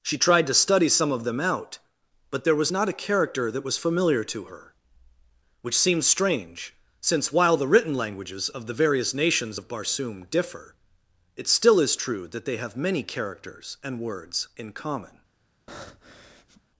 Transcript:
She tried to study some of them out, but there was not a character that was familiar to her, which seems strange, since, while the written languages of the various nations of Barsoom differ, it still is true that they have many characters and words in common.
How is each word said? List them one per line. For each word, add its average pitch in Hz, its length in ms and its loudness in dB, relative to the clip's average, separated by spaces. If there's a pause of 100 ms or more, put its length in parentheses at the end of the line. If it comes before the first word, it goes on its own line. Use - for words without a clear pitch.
She - 160 -4
tried 170 300 4
to 131 60 -2
study 180 360 4
some 151 220 2
of 120 120 -4
them 117 160 -4
out, 147 400 -4 (500)
but 135 140 -6
there 160 120 4
was 156 180 0
not 196 180 0
a 170 40 -4
character 143 580 0
that 131 140 -6
was 131 120 -2
familiar 170 480 2
to 101 200 -8
her, 87 300 -20 (840)
which 120 160 -2
seems 170 300 2
strange, 110 680 0 (260)
since, 147 320 0
while 170 240 6
the 139 100 -2
written 165 280 4
languages 98 540 -6
of 117 200 -8
the 117 60 -8
various 135 420 0
nations 123 440 -2
of 101 120 -12
Barsoom 107 640 -6
differ, 156 440 -4 (600)
it 127 120 -6
still 220 320 6
is 139 160 2
true 98 320 -6
that 110 180 -10
they 131 100 -2
have 113 200 -8
many 160 260 -2
characters - 800 -8
and 131 180 -8
words 95 560 -6
in 110 160 -12
common. 131 460 -8 (1600)